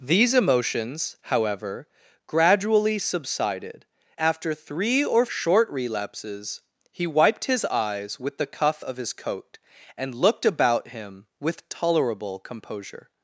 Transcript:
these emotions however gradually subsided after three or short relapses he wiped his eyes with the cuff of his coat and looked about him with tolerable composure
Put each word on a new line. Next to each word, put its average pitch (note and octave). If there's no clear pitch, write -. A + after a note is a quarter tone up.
these G3+
emotions C3
however G#2+
gradually G#3
subsided G#2+
after D#3+
three A3
or A#3+
short G#3+
relapses G#2
he F3
wiped D#3+
his B3+
eyes G#2
with B2+
the D3
cuff -
of C3
his A#2+
coat -
and C3
looked E3+
about C3+
him G2+
with D#3
tolerable A2+
composure -